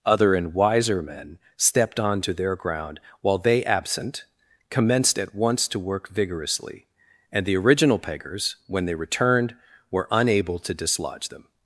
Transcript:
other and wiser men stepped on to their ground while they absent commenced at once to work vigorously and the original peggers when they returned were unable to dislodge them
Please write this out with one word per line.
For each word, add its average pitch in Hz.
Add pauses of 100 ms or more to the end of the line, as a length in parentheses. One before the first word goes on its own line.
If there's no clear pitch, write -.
other 104
and 87
wiser 107
men 73 (200)
stepped -
on 101
to 92
their 92
ground 78 (220)
while 98
they 120
absent - (440)
commenced 127
at 98
once 117
to 107
work 95
vigorously 90 (440)
and 95
the 95
original 127
peggers 78 (120)
when 92
they 87
returned 120 (360)
were 92
unable 101
to -
dislodge 78
them - (180)